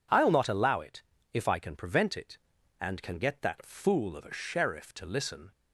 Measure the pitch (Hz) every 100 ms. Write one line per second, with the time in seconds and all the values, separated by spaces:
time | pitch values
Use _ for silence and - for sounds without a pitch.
0 | _ 208 285 151 120 101 123 104 76 -
1 | _ _ _ 117 110 85 87 76 87 135
2 | 208 92 - - _ _ _ _ 90 92
3 | - 85 123 - 95 - - - 190 185
4 | 101 76 - - - 170 147 78 - -
5 | 85 123 - 78 101 _ _